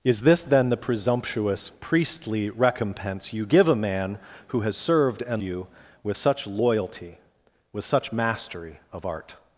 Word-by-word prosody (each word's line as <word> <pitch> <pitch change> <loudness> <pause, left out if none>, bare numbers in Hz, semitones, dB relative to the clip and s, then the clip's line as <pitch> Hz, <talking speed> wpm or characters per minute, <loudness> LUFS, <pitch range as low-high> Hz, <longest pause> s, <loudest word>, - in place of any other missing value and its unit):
Is 125 -4 +3
this 170 +5 +6
then 135 -6 +4
the 120 - +2
presumptuous 110 -4 -2
priestly 110 -10 -1
recompense 105 -5 -1
you 110 -1 -4
give 165 - +6
a 160 - +6
man 100 -2 -3 0.3
who 125 - -2
has 105 -2 -2
served 135 -3 +2
and 115 -3 -4
you 90 -1 -6 0.4
with 100 -1 -3
such 140 +5 0
loyalty, 100 -5 -1 0.5
with - - -7
such - - 0
mastery 115 -9 -4
of - - -10
art? - - -8
110 Hz, 150 wpm, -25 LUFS, 100-125 Hz, 0.5 s, this